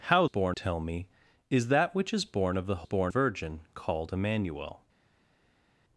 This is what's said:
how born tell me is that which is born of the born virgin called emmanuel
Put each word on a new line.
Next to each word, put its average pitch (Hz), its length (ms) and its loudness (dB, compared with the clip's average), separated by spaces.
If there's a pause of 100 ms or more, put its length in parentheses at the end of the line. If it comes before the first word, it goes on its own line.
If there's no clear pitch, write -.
how 180 200 6
born 95 320 2
tell 87 260 -2
me 82 300 -6 (400)
is 120 180 2
that 147 260 2
which 190 200 -2
is 214 100 0
born 92 320 0
of 92 100 -2
the 95 220 -4
born 95 320 0
virgin 90 560 -2 (120)
called 80 380 -4
emmanuel 92 680 -2 (1160)